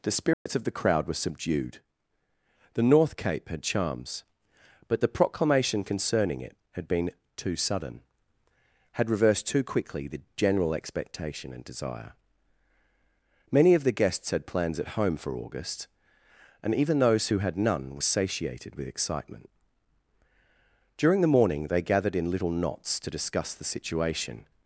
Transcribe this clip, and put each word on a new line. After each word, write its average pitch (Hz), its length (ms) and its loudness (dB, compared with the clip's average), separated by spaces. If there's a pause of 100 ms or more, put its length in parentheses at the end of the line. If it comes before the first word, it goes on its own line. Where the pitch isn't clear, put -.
The 107 80 -2
spirits - 440 -2
of 123 80 0
the 113 80 -2
crowd 78 360 2
were 80 60 -4
subdued. 73 680 -4 (920)
The 120 100 0
North 147 320 6
Cape - 340 -4
had 78 120 -6
charms, 69 640 -4 (640)
but 113 120 0
the 123 80 2
proclamation 135 760 2
concerning 95 580 -2
it - 140 -12 (160)
had 85 160 -10
been 87 240 0 (240)
too 90 200 -4
sudden 69 460 -6 (920)
had 113 140 2
reversed 107 380 4
too 139 160 0
quickly 80 440 -4
the 71 120 -8 (160)
general 98 380 2
expectation - 800 -8
and 62 100 -14
desire. 62 500 -10 (1400)
Many 160 240 8
of 151 120 2
the 123 80 4
guests - 380 0
had 82 160 -2
plans 85 320 -2
at - 200 -4
home 98 160 2
for 69 220 -6
August, - 500 -10 (760)
and 110 140 0
even 147 240 2
those 113 300 4
who 104 120 2
had 90 180 -2
none 76 380 0
were 71 80 -6
satiated 80 760 -4
with 69 100 -8
excitement. - 640 -8 (1500)
During 185 240 4
the 170 60 4
morning 98 400 4
they 87 140 2
gathered 98 340 2
in 87 160 0
little 92 200 0
knots - 480 -2
to - 120 -6
discuss - 440 -4
the - 100 -14
situation. 80 840 -4 (180)